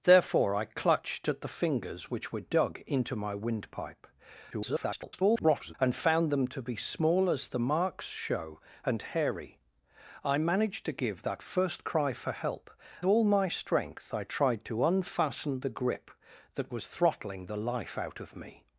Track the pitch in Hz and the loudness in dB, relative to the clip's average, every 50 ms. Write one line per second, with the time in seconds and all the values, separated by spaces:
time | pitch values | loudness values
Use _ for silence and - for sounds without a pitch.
0 | _ 180 180 185 170 - - 151 120 98 101 101 110 - _ - - 170 156 - | _ 10 8 8 8 4 2 2 4 4 2 0 -2 -4 _ 0 2 4 2 2
1 | - - - - - - 143 - - 135 - - 180 160 147 117 90 87 85 90 | 0 -8 -10 -2 -2 -2 -2 -2 -6 -10 -4 -2 0 0 0 0 -2 -4 -8 -8
2 | - - 123 110 - - - 107 95 _ - 165 139 95 80 - - - 151 131 | -6 -6 -6 -6 -4 -6 -6 -6 -4 _ 2 2 2 2 -2 -10 -4 -2 0 0
3 | 120 - 127 107 104 104 101 104 104 117 113 107 95 - - - 82 73 76 _ | 0 0 -2 -2 -2 -2 -4 -2 -2 -2 -2 -2 -6 -6 -6 -6 -6 -6 -10 _
4 | - - _ _ - - - - - - - 110 104 - 131 160 - 110 101 - | -20 -20 _ _ -20 -20 -20 -20 -18 -8 -6 -6 -4 -2 -4 -2 -2 -4 -4 -4
5 | - - - - 185 202 226 220 - 156 143 - - - - - 135 127 123 - | -10 -14 -4 0 2 2 2 4 4 2 2 2 -2 -16 -2 0 0 2 2 2
6 | - 165 160 165 170 151 147 139 131 127 - 139 113 123 120 107 - - - - | 2 4 4 4 4 2 2 2 0 0 -2 -6 -6 -6 -6 -6 -6 -8 -2 2
7 | 160 156 170 185 190 185 160 127 - - - 123 117 131 147 165 180 190 - - | 2 4 4 4 2 2 0 -2 -4 -4 -2 -2 0 0 2 0 0 -2 -4 -8
8 | - - - - - - 123 92 82 80 80 - _ - - - - 135 120 104 | -10 -10 -8 -8 -4 -4 -2 -4 -4 -8 -12 -16 _ -20 -20 -4 -2 -2 -2 -2
9 | - - - 165 156 135 107 85 78 - - _ _ _ _ _ _ _ _ - | -4 -4 -2 0 0 0 -2 -4 -8 -12 -16 _ _ _ _ _ _ _ _ -20
10 | - - - - - 143 139 147 160 165 180 202 220 208 - - _ - 131 - | -20 -20 -20 -6 -2 0 0 2 2 2 2 2 0 0 -2 -6 _ -6 -4 -2
11 | 131 113 95 95 - 117 98 - - - - 185 185 175 - - _ - - 160 | -2 -2 -2 -2 -4 -4 -4 -4 -8 -2 0 0 0 0 -4 -8 _ -2 0 0
12 | 147 139 120 - - 139 127 - - 117 98 - _ - - _ - - - - | 0 0 -2 -4 -6 -6 -6 -4 -4 -6 -6 -6 _ -20 -20 _ -20 -20 -14 -4
13 | 180 185 208 233 220 208 202 196 196 180 - - - - 175 139 87 73 - - | 0 2 4 4 4 4 4 4 2 0 -2 -6 -2 0 0 0 0 -2 -10 -16
14 | - - - 107 101 - - - 143 131 120 104 _ - 117 113 131 160 185 190 | -10 -6 -6 -6 -4 -6 0 2 2 2 2 0 _ -4 0 2 2 2 2 2
15 | 180 - - - 165 143 131 - - 151 135 131 131 131 117 - 123 123 104 - | 0 -2 0 0 0 0 -2 -4 -4 -4 -4 -2 -4 -6 -4 0 -2 -2 -2 -2
16 | _ - - _ _ - - - - _ _ - 127 - 123 113 - - - - | _ -20 -20 _ _ -20 -20 -20 -20 _ _ -6 -6 -4 -6 -8 -8 -10 -2 2
17 | 175 165 - - - 104 98 95 92 90 107 104 110 120 123 120 95 - - 120 | 2 2 2 0 -8 -8 -8 -8 -8 -6 -6 -4 -2 -2 -2 -4 -4 -4 -6 -6
18 | 92 - - - 101 - - 87 80 - - - _ _ _ | -6 -6 -6 -10 -12 -12 -12 -14 -14 -14 -16 -20 _ _ _